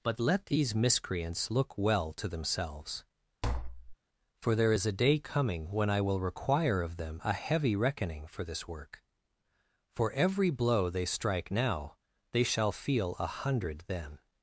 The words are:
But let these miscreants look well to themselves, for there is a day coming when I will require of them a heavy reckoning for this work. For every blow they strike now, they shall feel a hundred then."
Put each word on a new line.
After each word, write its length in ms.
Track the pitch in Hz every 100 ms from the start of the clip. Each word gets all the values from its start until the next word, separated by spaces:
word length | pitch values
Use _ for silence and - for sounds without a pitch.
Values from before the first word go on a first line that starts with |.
But 160 | 120 113
let 280 | 120 196 -
these 260 | 147 135
miscreants 760 | 107 123 - - 90 82 85 -
look 260 | 117 135 -
well 340 | 101 104 80
to 140 | - 95
themselves, 760 | 82 80 - 82 73 - - - _ _ _ - 55 - - - - _ _ _ _
for 140 | -
there 180 | 110 113
is 160 | 107 107
a 100 | 98
day 220 | 123 151
coming 500 | - 143 131 85 80
when 180 | 104 104
I 140 | 101
will 180 | 98 95
require 640 | 92 - - 143 156 95
of 140 | 85 85
them 240 | 80 80
a 80 | 110
heavy 440 | 107 - 160 139 101
reckoning 500 | 120 143 92 78 73
for 180 | -
this 220 | 82 78 -
work. 380 | 80 - - _ _ _ _ _ _ _ _ _
For 180 | - 110
every 360 | - 180 196 190
blow 400 | 131 120 117 90
they 160 | 90 90
strike 460 | - 110 92 -
now, 440 | 101 127 80 73 - _ _ _
they 100 | 120
shall 300 | 123 - 107
feel 440 | - - 131 90 -
a 80 | 90
hundred 560 | - 135 131 87 76 -
then." 320 | 90 76 73 _ _